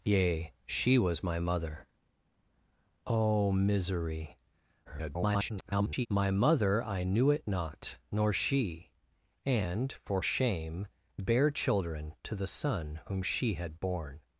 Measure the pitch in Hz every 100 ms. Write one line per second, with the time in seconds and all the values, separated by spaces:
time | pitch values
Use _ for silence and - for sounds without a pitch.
0 | - 101 90 80 82 _ - - 127 131
1 | 92 82 90 85 87 87 80 76 - _
2 | _ _ _ _ _ _ _ _ _ _
3 | - 113 110 107 101 95 98 101 87 90
4 | 82 80 78 - _ _ _ _ - 76
5 | 78 80 101 104 - 104 - 101 98 101
6 | 120 98 98 98 123 151 101 104 - 92
7 | 92 101 135 147 - 95 80 - - -
8 | _ 107 107 101 - 139 104 80 - _
9 | _ _ _ _ 139 120 90 95 135 -
10 | - 95 - - 127 87 80 85 101 _
11 | _ - 98 117 147 - - 104 85 78
12 | 76 - - 101 95 - 147 101 78 78
13 | - 95 - - 120 82 85 78 92 87
14 | 76 71 _